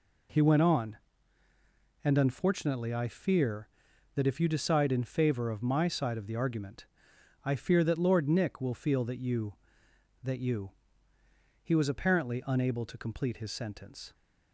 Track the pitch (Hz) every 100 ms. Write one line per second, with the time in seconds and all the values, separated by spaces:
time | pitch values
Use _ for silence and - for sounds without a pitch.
0 | _ _ _ 151 151 151 175 139 110 -
1 | _ _ _ _ _ _ _ _ _ _
2 | 147 139 135 - 185 196 147 131 117 120
3 | 120 - - 190 127 107 107 _ _ _
4 | _ - 135 127 165 156 - 156 147 127
5 | 120 - 156 123 117 110 123 139 175 -
6 | 131 113 101 113 131 113 98 101 - _
7 | _ _ _ _ 139 143 - 175 165 165
8 | 180 185 143 170 175 - 127 117 156 135
9 | 117 123 123 120 107 - _ _ _ _
10 | _ _ 123 127 127 113 98 _ _ _
11 | _ _ _ _ _ _ - 160 143 135
12 | 190 180 123 120 135 131 127 120 117 120
13 | 117 - 131 110 107 - 113 101 - -
14 | - _ _ _ _